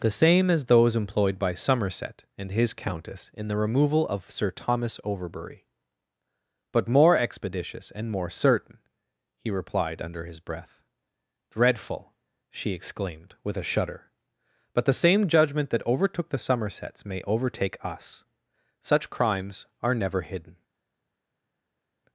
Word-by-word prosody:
"The 110 - +2
same 175 - +6
as 165 -6 +3
those 120 -1 +6
employed 100 -3 0
by 95 -2 -1
Somerset 100 -3 -1
and 95 -1 -8
his 115 +1 +2
Countess 90 -1 -8
in 105 0 -8
the 105 - -2
removal 145 +9 +3
of 100 -3 -6
Sir - - -1
Thomas 120 -1 -2
Overbury; 95 -4 -7 1.0
but - - +1
more 150 +7 +7
expeditious 95 -6 -4
and 110 +2 -7
more 95 -5 -3
certain," - - +1 0.6
he 105 - -6
replied 90 -4 -3
under 85 0 -7
his 85 -1 -12
breath. 85 - -11 0.7
"Dreadful!" 120 -1 0 0.4
she - - -4
exclaimed, 90 -1 -7
with - - -4
a - - -3
shudder. - - -3 0.6
"But 120 - +1
the 135 -1 +3
same 195 +4 +6
judgment 150 -3 +4
that 115 - 0
overtook 170 +7 0
the 135 -5 -3
Somersets 115 -6 -3
may 95 -3 -7
overtake 110 -2 -2
us. - - -8 0.6
Such - - +1
crimes 100 -4 -2 0.2
are 120 +1 +2
never 95 -4 -1
hidden." 85 0 -11
105 Hz, 135 wpm, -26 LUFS, 95-125 Hz, 1.0 s, more